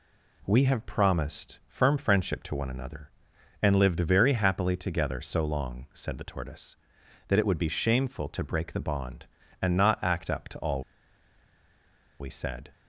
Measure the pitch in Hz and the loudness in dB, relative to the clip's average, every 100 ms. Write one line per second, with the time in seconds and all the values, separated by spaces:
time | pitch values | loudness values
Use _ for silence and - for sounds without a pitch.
0 | _ _ _ _ - 113 135 123 - - | _ _ _ _ 2 4 4 0 -2 2
1 | 98 87 71 - - - _ - 131 147 | 4 4 0 -4 -10 -14 _ 2 2 4
2 | - 98 - - - 71 67 64 65 73 | 2 2 2 -6 -4 -4 -4 -6 -8 -10
3 | 71 _ _ _ _ _ 101 98 98 85 | -14 _ _ _ _ _ 4 6 4 4
4 | 82 92 123 120 98 95 92 90 98 85 | 4 4 4 4 0 0 -2 -2 -2 -2
5 | 71 65 - 85 78 76 65 62 64 - | -2 -4 -2 -2 0 -2 -4 -8 -12 -8
6 | - 65 - - 64 - - - _ _ | -8 -6 -8 -10 -10 -10 -14 -14 _ _
7 | _ - - 98 107 82 80 - 117 120 | _ -20 0 2 2 0 0 0 0 0
8 | 135 - 73 - 76 80 80 98 80 71 | 0 -4 -6 -4 -4 -4 -4 -6 -4 -4
9 | 64 64 - _ _ _ 92 90 101 - | -6 -12 -18 _ _ _ 0 2 2 2
10 | 92 85 - 76 - - 78 69 - _ | -2 -2 -2 -6 -6 -8 -4 -4 -6 _
11 | _ _ _ _ _ _ _ _ _ _ | _ _ _ _ _ _ _ _ _ _
12 | _ _ 67 - 69 62 - _ | _ _ -8 -4 -6 -6 -12 _